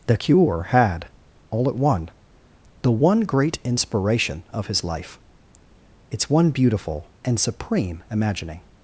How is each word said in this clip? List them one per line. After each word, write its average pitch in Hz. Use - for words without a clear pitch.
The 113
Cure 113
had, 101
all 120
at -
one, 117
the 127
one 170
great 151
inspiration 110
of 107
his 101
life 82
its -
one 160
beautiful 104
and -
supreme 98
imagining. 101